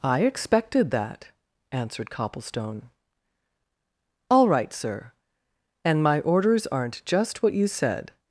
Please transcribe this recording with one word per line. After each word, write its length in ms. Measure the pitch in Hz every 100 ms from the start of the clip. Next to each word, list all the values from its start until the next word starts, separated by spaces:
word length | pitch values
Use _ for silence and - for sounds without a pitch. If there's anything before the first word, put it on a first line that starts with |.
"I 180 | 139 127
expected 680 | 240 - - 220 226 269 160
that," 360 | 117 107 - - _ _ _ _
answered 380 | 131 113 - 113
Copplestone. 800 | - 110 - - 120 110 110 120 _ _ _ _ _ _ _ _ _ _ _ _ _ _
"All 200 | 262 240
right, 240 | 139 110
sir. 380 | - 113 104 117 _ _ _ _ _ _ _
And 160 | 170 156
my 200 | 151 147
orders 440 | 151 180 202 226 -
aren't 380 | 135 120 -
just 380 | - 180 220 -
what 100 | 220
you 140 | 101 101
said." 440 | - 131 80 - _ _